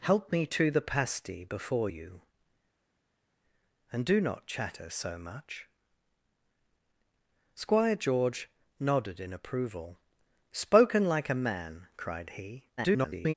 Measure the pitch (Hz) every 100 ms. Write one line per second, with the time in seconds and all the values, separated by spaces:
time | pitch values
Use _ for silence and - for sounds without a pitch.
0 | - 208 - 170 156 - 156 147 - 143
1 | 131 - - 87 90 104 - 123 107 82
2 | 82 90 _ _ _ _ _ _ _ _
3 | _ _ _ _ _ _ _ _ _ 120
4 | 123 208 160 92 - - 104 - 85 -
5 | 92 85 85 120 - - - _ _ _
6 | _ _ _ _ _ _ _ _ _ _
7 | _ _ _ _ _ - - 214 226 214
8 | - 127 123 123 - _ _ _ 139 139
9 | 104 87 92 92 - 127 123 90 82 90
10 | _ _ _ _ _ - - 208 233 214
11 | 190 156 147 127 123 92 82 82 92 -
12 | - 85 85 - 98 123 _ - 120 196
13 | 131 90 156